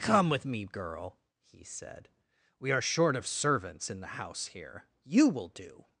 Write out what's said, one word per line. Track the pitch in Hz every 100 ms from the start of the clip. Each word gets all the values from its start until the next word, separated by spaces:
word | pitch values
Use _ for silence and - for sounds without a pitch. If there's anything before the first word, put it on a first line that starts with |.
"Come | - 214 175
with | 139
me, | 139 113
girl," | 98 101 87 80 92 _ _ _
he | _ -
said. | - - - - - _ _ _ _ _
"We | 131
are | 131
short | - - 165
of | 131 -
servants | - 147 135 92 82 -
in | 95
the | 92 -
house | 92 85 -
here. | 92 71 - _ _
You | 127 190 302
will | 135 85
do." | - 87 - - _